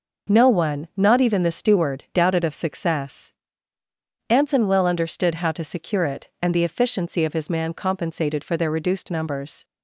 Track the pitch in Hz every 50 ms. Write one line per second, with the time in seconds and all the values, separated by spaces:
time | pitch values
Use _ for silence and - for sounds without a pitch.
0 | _ _ _ _ _ - 202 220 247 262 220 180 165 151 147 143 160 - _ -
1 | 196 202 233 254 262 233 208 185 175 170 165 - - 214 208 180 165 143 135 131
2 | _ _ _ 175 170 185 185 175 165 156 - - - 156 - - - 175 165 147
3 | 139 139 - - - - _ _ _ _ _ _ _ _ _ _ _ _ _ _
4 | _ _ _ _ _ _ 226 269 294 285 - 254 220 190 196 190 180 180 175 170
5 | 165 165 - - 185 175 165 165 175 165 160 - 156 - - 165 - - - 190
6 | 175 143 135 - - _ _ _ - 175 165 170 170 170 _ - 240 247 - 190
7 | 170 170 - 170 160 156 - 165 151 - 170 165 160 165 165 - - 185 190 -
8 | 170 160 - - 165 - - 147 - - 175 160 165 156 156 160 151 180 190 190
9 | - - 175 160 160 156 147 139 139 143 - - - _ _ _